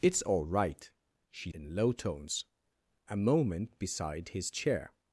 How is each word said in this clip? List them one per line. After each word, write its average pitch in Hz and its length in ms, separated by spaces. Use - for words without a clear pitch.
"It's 180 220
all 90 220
right," 92 460
she - 240
in 76 220
low 113 160
tones, 73 540
a 104 60
moment 110 640
beside 82 480
his 95 200
chair. - 440